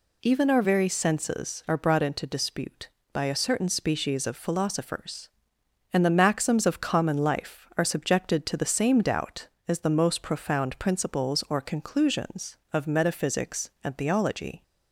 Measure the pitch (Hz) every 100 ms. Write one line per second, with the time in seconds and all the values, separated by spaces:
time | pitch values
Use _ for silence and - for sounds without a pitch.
0 | _ _ 233 262 277 262 196 196 190 -
1 | 165 156 - - - - - 160 165 160
2 | 147 147 139 139 - - - _ - _
3 | _ 147 139 139 - 262 180 - 160 156
4 | - 135 - 123 - 175 196 - - -
5 | - - - _ _ _ _ _ _ 180
6 | 175 170 190 208 - 233 190 - - 170
7 | 165 143 151 - - - - - 170 151
8 | - 180 - 160 - 156 156 - 220 262
9 | 165 90 - - - _ - 170 160 156
10 | 170 - - 151 - 143 131 - 190 185
11 | - 143 131 147 - 143 - 156 - 277
12 | 302 - - - - - _ 160 147 151
13 | 165 - 143 - 123 - - _ - 131
14 | 139 202 175 - 69 - _ _ _